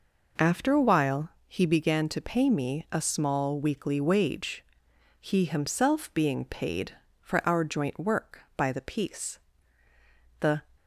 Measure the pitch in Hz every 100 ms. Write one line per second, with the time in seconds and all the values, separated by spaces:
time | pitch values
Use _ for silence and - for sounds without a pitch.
0 | _ _ _ - 160 175 262 294 240 175
1 | 139 139 156 _ _ - 175 165 160 156
2 | 156 151 - 240 277 185 127 143 - 160
3 | - - 147 139 139 147 151 143 147 143
4 | 143 202 165 - - - _ _ _ _
5 | _ _ - 196 165 156 143 - 262 302
6 | - - 156 127 131 - 117 85 - -
7 | _ _ - 180 - 170 156 156 143 -
8 | 185 220 - - _ - 135 127 - -
9 | 196 - - - _ _ _ _ _ _
10 | _ _ _ _ 156 151 _ _